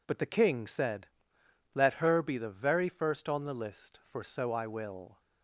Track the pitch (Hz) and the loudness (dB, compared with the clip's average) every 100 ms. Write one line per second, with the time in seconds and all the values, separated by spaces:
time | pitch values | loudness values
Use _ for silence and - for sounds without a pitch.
0 | - 139 147 - 220 123 107 - 127 104 | -6 -4 -2 4 4 2 -4 -4 -2 -4
1 | - _ _ _ _ _ _ 139 135 - | -10 _ _ _ _ _ _ 4 4 6
2 | 165 165 160 127 110 95 139 170 180 - | 4 4 2 -4 -4 -2 2 2 0 -2
3 | 160 147 - 147 143 127 110 - - - | -2 -2 -2 -4 -4 -6 -6 -8 -20 -20
4 | _ 123 104 - 123 113 110 110 107 95 | _ -12 -10 -4 -2 -2 -4 -6 -8 -10
5 | 90 - _ _ | -16 -20 _ _